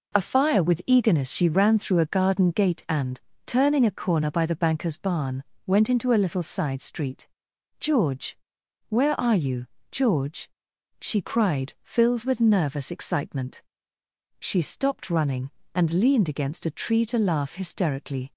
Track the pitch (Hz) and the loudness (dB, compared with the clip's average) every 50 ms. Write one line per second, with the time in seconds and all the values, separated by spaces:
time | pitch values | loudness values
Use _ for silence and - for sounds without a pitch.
0 | _ _ _ 202 - - - 262 285 311 294 202 160 165 175 - - - 254 254 | _ _ _ -2 -2 0 0 0 2 2 2 2 2 2 0 -2 0 2 2 4
1 | 220 220 175 143 135 - - - 175 165 151 190 202 214 220 208 - - 190 170 | 4 2 2 2 0 -2 -2 0 0 2 2 2 2 2 2 0 0 0 0 0
2 | 160 - - 190 185 190 190 190 185 180 165 - 202 185 170 - - - 160 147 | 0 0 0 0 0 0 2 2 2 2 2 2 0 0 0 -4 -4 -4 -2 -2
3 | 135 127 127 - _ - - _ _ - - 247 269 294 294 285 247 214 - - | -2 -4 -6 -10 _ -20 -20 _ _ -4 0 0 2 2 2 2 2 0 0 -2
4 | - 185 170 156 151 151 - 170 165 156 170 - - 160 160 156 - 170 156 - | -2 0 0 2 0 0 0 -2 0 0 0 0 0 0 0 0 -2 -6 -6 -4
5 | - 196 180 160 139 131 131 131 - - - - _ - 190 208 220 - 247 233 | -4 -2 -2 -2 -2 -4 -4 -6 -8 -12 -20 -14 _ 0 2 2 2 2 0 0
6 | - 254 240 208 196 175 - 185 165 - - - 165 139 135 131 - - - - | 2 2 2 2 2 0 0 -2 -4 -2 -2 -2 -2 -2 -2 -4 -6 -8 -6 -4
7 | 147 131 131 - - _ _ _ _ _ _ _ _ _ _ _ - 302 311 254 | -4 -4 -6 -10 -18 _ _ _ _ _ _ _ _ _ _ _ -2 0 2 2
8 | 175 139 135 131 - - - _ _ _ _ _ _ _ _ _ _ _ 214 233 | 2 2 -2 -4 -6 -10 -10 _ _ _ _ _ _ _ _ _ _ _ 0 0
9 | 269 294 302 - 247 240 220 180 147 135 127 123 123 _ - - - _ - - | 0 0 0 0 0 2 2 2 2 0 -2 -4 -6 _ -16 -20 -20 _ -4 0
10 | 269 233 175 139 135 147 - - - _ _ _ _ _ _ _ _ _ _ _ | 0 2 2 0 -2 -4 -6 -10 -14 _ _ _ _ _ _ _ _ _ _ _
11 | - - - 208 - - - 247 220 185 151 135 131 - - _ _ - - - | -8 -2 -2 -2 -2 0 0 0 2 2 0 0 -2 -6 -8 _ _ -4 2 2
12 | 233 240 247 233 226 254 262 - 233 220 214 190 160 143 - 147 135 - 180 - | 4 4 2 0 -2 -2 0 2 4 4 4 4 2 0 -2 -4 -4 -4 -6 -6
13 | - - 180 147 143 - - 135 127 131 - - _ _ _ _ _ _ _ _ | -2 -2 0 -2 -2 -2 -4 -4 -4 -4 -8 -16 _ _ _ _ _ _ _ _
14 | _ _ _ _ _ _ _ _ - - - 185 156 - - - - 277 269 _ | _ _ _ _ _ _ _ _ -8 -2 0 0 0 0 -2 -2 -2 -2 -2 _
15 | - - 170 165 151 139 131 127 127 139 _ - - - _ 180 170 156 165 180 | -4 -2 0 0 2 0 0 -2 -4 -8 _ -18 -20 -6 _ 0 0 2 2 2
16 | 214 262 285 247 185 156 143 - 139 135 156 - - 160 - - - - 226 226 | 2 4 4 4 2 0 0 -2 -4 -4 -4 -4 -6 -6 -6 -4 -4 0 0 0
17 | 233 - - 226 214 185 165 147 139 - - 180 190 - - - 190 151 135 139 | 0 0 0 0 2 2 0 0 -2 -4 -6 -6 -6 -6 -2 0 0 0 0 -4
18 | _ - 139 131 127 135 _ | _ -6 -6 -6 -6 -6 _